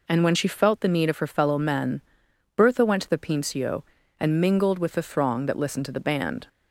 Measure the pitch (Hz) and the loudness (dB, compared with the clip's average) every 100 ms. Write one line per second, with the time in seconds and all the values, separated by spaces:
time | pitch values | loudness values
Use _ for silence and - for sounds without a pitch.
0 | - 170 170 180 190 - 208 214 196 175 | 0 2 4 2 -2 2 2 4 0 2
1 | 160 151 151 - 147 147 151 139 131 143 | 0 -2 -4 0 0 0 0 -2 -2 -6
2 | _ _ _ _ _ - 226 247 226 196 | _ _ _ _ _ 2 4 4 2 2
3 | - 156 - 151 143 139 123 - - _ | 0 -4 -2 -4 -2 -4 -4 -4 -8 _
4 | _ _ 156 160 180 196 196 185 170 - | _ _ 0 2 2 2 2 0 -2 -4
5 | 160 - 139 117 139 - 143 - 139 139 | -4 0 0 0 -2 -2 -4 -4 -6 -4
6 | - 143 85 65 - _ _ | -2 -2 -4 -6 -12 _ _